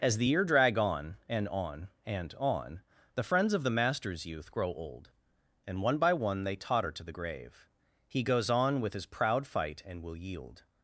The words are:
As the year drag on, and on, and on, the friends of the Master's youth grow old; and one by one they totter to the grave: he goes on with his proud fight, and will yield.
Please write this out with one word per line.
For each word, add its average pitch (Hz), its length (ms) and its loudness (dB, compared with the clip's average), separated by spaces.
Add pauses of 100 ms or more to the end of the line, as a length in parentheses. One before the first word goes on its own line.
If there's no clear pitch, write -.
As 117 160 4
the 120 80 2
year 160 220 4
drag 131 320 6
on, 85 400 0 (100)
and 107 220 0
on, 87 400 -4 (160)
and 92 300 -4
on, 85 440 -2 (360)
the 123 60 -2
friends 190 300 2
of 170 120 0
the 131 60 2
Master's 113 540 0
youth 80 300 -10
grow 92 200 0
old; 67 380 -10 (560)
and 95 160 -4
one 127 160 2
by 170 160 4
one 101 300 0
they 98 120 -2
totter 98 360 0
to 78 100 -12
the 82 100 -12
grave: 78 600 -10 (400)
he 135 120 -2
goes 120 300 2
on 131 300 2
with 107 120 -2
his 95 140 -8
proud 123 400 0
fight, 76 380 -4
and 87 180 -10
will 82 140 -8
yield. 82 480 -10 (180)